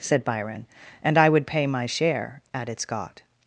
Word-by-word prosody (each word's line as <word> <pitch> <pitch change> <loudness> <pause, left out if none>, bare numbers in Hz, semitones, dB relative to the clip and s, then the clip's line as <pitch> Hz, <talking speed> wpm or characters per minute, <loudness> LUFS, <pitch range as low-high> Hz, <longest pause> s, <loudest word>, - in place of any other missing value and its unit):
said 145 -5 +1
Byron, 110 -1 -5 0.4
and' 155 +1 +3
I - - +8
would 155 -3 +4
pay 150 +1 0
my 130 -3 -2
share/ 150 +1 -1
added 120 -3 -7
Scott. - - -7
130 Hz, 175 wpm, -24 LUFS, 120-155 Hz, 0.4 s, I